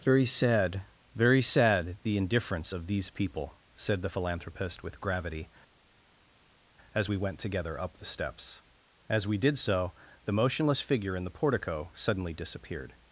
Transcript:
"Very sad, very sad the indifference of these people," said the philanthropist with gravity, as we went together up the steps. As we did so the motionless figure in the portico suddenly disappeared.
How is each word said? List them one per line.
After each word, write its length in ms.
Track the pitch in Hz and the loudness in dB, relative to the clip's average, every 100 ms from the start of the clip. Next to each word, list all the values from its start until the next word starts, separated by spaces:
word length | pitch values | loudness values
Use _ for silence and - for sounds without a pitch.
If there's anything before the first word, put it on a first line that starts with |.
"Very 240 | - 135 | 6 4
sad, 560 | 127 - 123 113 92 92 - _ _ | 6 4 4 4 2 -2 -10 _ _
very 300 | 110 120 131 | 2 6 6
sad 540 | 123 147 117 98 87 98 | 6 6 6 4 0 -6
the 160 | 110 101 | -2 0
indifference 560 | 92 117 - 87 82 | 2 0 0 -4 -4
of 160 | 92 82 | -6 -2
these 220 | 101 95 | -2 -2
people," 480 | - 98 80 71 - _ - | -4 -4 -4 -8 -12 _ -8
said 260 | - 98 | -2 -2
the 140 | 92 | -2
philanthropist 720 | 98 90 87 - - 92 - | -2 -2 -4 -8 -8 -6 -6
with 180 | 85 - | -10 -6
gravity, 480 | 98 92 85 80 80 - - _ _ _ _ _ _ _ _ _ _ _ - | -4 -4 -4 -8 -10 -18 -20 _ _ _ _ _ _ _ _ _ _ _ -6
as 160 | 110 101 | -2 0
we 80 | 98 | -2
went 220 | 95 87 | -2 -4
together 420 | 107 92 82 76 | -4 -4 -4 -6
up 160 | 90 - | -8 -6
the 80 | |
steps. 560 | - - 76 - - - _ _ _ _ - | -8 -6 -6 -6 -12 -12 _ _ _ _ -4
As 180 | 110 98 | -2 0
we 120 | 104 | 0
did 200 | 131 143 | 0 0
so 340 | - 92 92 - - - - | 0 0 -2 -8 -20 -10 -2
the 80 | |
motionless 480 | 101 127 - 156 139 | 2 2 2 0 0
figure 340 | - 131 98 92 | 0 -2 0 -4
in 80 | |
the 60 | 90 | -6
portico 600 | - 151 117 - 78 - | -2 0 0 -2 -6 -6
suddenly 400 | - - 98 87 | -4 -2 0 -4
disappeared. 580 | 80 80 - - 80 62 - _ | -6 -8 -8 -8 -10 -10 -18 _